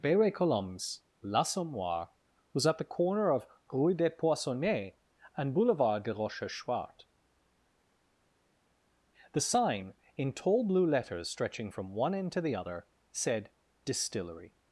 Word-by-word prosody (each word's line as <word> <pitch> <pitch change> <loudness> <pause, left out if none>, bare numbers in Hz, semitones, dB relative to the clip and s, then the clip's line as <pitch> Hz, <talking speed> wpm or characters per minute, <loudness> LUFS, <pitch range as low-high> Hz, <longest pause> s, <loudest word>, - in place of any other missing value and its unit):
Pere 190 +8 +5
Colombe's 100 - -1 0.2
l'Assommoir 100 - -1 0.4
was - - +2
at 160 0 +5
the - - -3
corner 190 +3 +2
of - - +1 0.3
Rue 145 +7 +4
des 170 -2 +3
Poissonniers 150 - 0 0.4
and 140 -3 -1
Boulevard 195 - +4
de 110 - -2
Rochechouart. 110 0 -5 2.3
The 150 - +1
sign, 145 - +2 0.2
in 135 -3 -2
tall 220 +7 +3
blue 185 -3 +4
letters 125 - 0
stretching 105 -4 -4
from 95 +1 -9
one 180 - +1
end 190 -3 -3
to 180 - -1
the 150 -7 0
other 90 -2 -8 0.3
said: - - -1 0.3
Distillery. 85 -1 -3
145 Hz, 120 wpm, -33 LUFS, -, 2.3 s, Pere